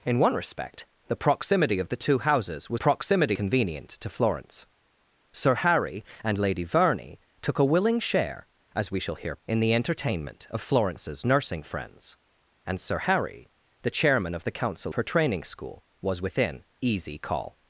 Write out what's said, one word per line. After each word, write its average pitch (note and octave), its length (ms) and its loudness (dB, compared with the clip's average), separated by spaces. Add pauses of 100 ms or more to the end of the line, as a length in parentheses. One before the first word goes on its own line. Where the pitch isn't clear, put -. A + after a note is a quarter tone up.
In A#2+ 140 2
one G#3 140 6
respect, - 520 -6 (220)
the A2+ 80 0
proximity C#3+ 640 2
of F2+ 120 -2
the B2 120 -4
two C#3 180 4
houses G#2 500 0
was A#2 120 -2
proximity C#3+ 640 2
convenient G2 580 0
to - 180 -10
Florence. - 580 -2 (680)
Sir C3 240 4
Harry G#2+ 480 0 (200)
and G#2+ 140 0
Lady G2 260 0
Verney C3 560 0 (200)
took - 180 -2
a C#3+ 60 6
willing G3 360 2
share, E2+ 480 -2 (260)
as G#2+ 160 -2
we F#2+ 100 -2
shall E2 140 -4
hear D2+ 220 -6 (100)
in A2+ 140 0
the A2+ 120 4
entertainment A#2 760 -2
of A2+ 100 -6
Florence's F#2+ 640 0
nursing B2 380 2
friends; - 560 -10 (480)
and F#2 120 -2
Sir - 200 0
Harry, B2+ 500 -2 (320)
the B2 100 -4
chairman A2 440 2
of E2 100 -8
the A2+ 60 -2
Council F#2 440 -4
her A#2 80 -2
Training C3+ 420 0
School, - 400 -6 (160)
was F#2 220 -2
within F2+ 420 -2 (160)
easy F#2 380 -2
call. B1 400 -6 (120)